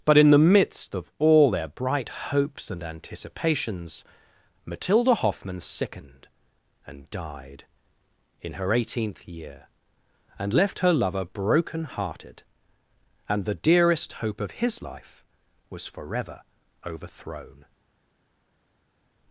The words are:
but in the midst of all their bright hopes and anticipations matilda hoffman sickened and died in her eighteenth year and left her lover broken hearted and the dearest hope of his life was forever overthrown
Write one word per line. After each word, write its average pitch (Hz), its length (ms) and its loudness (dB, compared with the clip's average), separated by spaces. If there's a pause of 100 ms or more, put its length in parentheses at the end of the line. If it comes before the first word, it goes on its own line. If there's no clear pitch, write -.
but 151 140 6
in 151 140 10
the 143 80 10
midst 175 560 4
of 90 240 -6
all 156 320 6
their 82 160 -2
bright 127 420 -4
hopes - 640 -4
and 85 120 -6
anticipations 85 1200 -6 (640)
matilda 226 500 2
hoffman 95 440 -2
sickened 69 680 -8 (580)
and 71 260 -16
died 71 540 -10 (760)
in 82 120 -8
her 95 200 -2
eighteenth 113 540 -2
year 76 420 -14 (680)
and 101 140 -2
left 185 260 2
her 180 140 4
lover 95 320 0
broken 143 600 0
hearted - 580 -8 (840)
and 104 160 0
the 101 100 -2
dearest 170 580 2
hope - 260 -6
of 101 200 -8
his 233 240 -2
life - 400 -14 (480)
was 87 160 -10
forever 82 560 -8 (420)
overthrown 76 840 -10 (1600)